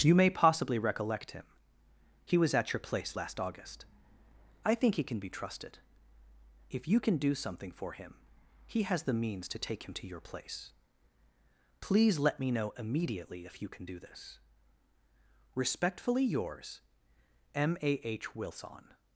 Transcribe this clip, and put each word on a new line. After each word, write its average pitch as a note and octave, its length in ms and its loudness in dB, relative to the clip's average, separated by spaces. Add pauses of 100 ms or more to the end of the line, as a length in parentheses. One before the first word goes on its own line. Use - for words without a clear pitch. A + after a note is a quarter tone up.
You D#3+ 120 10
may F#3 160 8
possibly D#3+ 480 4
recollect G#2+ 520 -2
him E2 140 -12 (800)
he - 100 2
was E3 200 4
at A#2 160 2
your - 80 -2
place - 380 -4
last F2 240 -6
August. - 460 -8 (760)
I A3 120 4
think A#3 200 4
he C3+ 80 0
can A2+ 160 -4
be G2 120 -6
trusted. - 480 -10 (920)
If - 180 -6
you G#3 120 6
can F#3+ 180 4
do C#3+ 160 2
something G2 380 -6
for F2 220 -8
him, F2+ 240 -14 (500)
he A3 160 0
has F#3 200 0
the B2 120 2
means A2 320 -2
to - 100 -10
take - 300 -6
him F2+ 80 -10
to - 120 -10
your F2 120 -8
place. - 540 -12 (1080)
Please G3+ 380 4
let C#3+ 200 2
me C3 120 0
know A2 200 0
immediately A2 760 -4
if - 160 -10
you G2+ 60 -6
can - 180 -10
do F2+ 120 -8
this. - 420 -16 (1160)
Respectfully F#3+ 680 0
yours, F#2 560 -2 (760)
M D3+ 260 0
A C#3+ 220 0
H A2 320 -6
WILSON. F2+ 600 -10 (180)